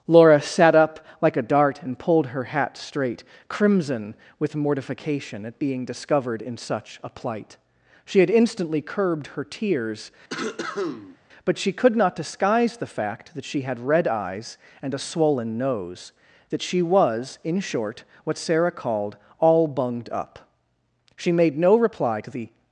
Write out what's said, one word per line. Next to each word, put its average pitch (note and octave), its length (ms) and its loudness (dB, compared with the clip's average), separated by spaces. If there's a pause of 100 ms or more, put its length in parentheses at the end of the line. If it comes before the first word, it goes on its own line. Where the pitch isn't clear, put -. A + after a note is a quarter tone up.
Laura D#3+ 340 10
sat E3 340 4
up D#3 240 4 (220)
like D#3+ 160 2
a C3+ 60 0
dart C#3+ 400 2
and B2+ 160 -8
pulled D#3+ 280 2
her B2 180 -6
hat C3 320 -4
straight, C3 460 -6 (240)
crimson C#3+ 680 0 (240)
with D3+ 160 -2
mortification C#3+ 920 -4
at A2+ 140 -14
being C3 260 -2
discovered A#2+ 560 -2
in A#2 160 -8
such - 460 -8
a B2+ 60 -10
plight. - 480 -10 (460)
She - 160 2
had F3 120 4
instantly F#3 500 2
curbed E3+ 460 -4
her - 160 -8
tears, A#2+ 680 -4 (1300)
but F3+ 120 0
she G3 140 -2
could A3+ 240 2
not F#3+ 200 2
disguise G#3+ 640 0
the B2+ 100 -8
fact - 480 -8
that C3+ 100 -12
she D3 160 -4
had B2+ 260 -6
red D#3+ 200 2
eyes G#2 500 -6 (240)
and C3+ 120 -6
a C3+ 60 -8
swollen B2+ 580 -2
nose G#2+ 540 -6 (380)
that D3+ 120 -6
she F3+ 200 -2
was D3+ 640 0
in E3 160 -2
short A#2+ 440 -6 (200)
what D#3 140 -4
Sarah E3+ 340 0
called G#2+ 440 -6 (240)
"all E3 280 4
bunged B2 420 -4
up". - 300 -8 (760)
She F3 160 -2
made E3 260 2
no F3+ 160 6
reply C3+ 460 0
to - 100 -16
the A2+ 180 -10 (220)